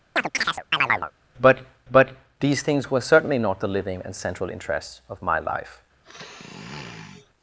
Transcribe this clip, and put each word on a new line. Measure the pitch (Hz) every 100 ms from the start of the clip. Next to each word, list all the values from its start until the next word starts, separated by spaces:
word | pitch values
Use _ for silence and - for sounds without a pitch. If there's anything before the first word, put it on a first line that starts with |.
| _ - - - 214 - - 156 131 104 78 _ _ -
But | 131 127 131 _ -
but | 131 131 - _ _
these | 143 139
things | - 143 120
were | 131
certainly | - 156 156 135
not | 110 98
the | 104
living | 98 95 92
and | 95
central | 92 90 90 90
interests | 90 - 78 - - -
of | 101
my | 90 80
life. | 76 - - - _ _ - - - - - 50 55 71 60 55 52 50 - _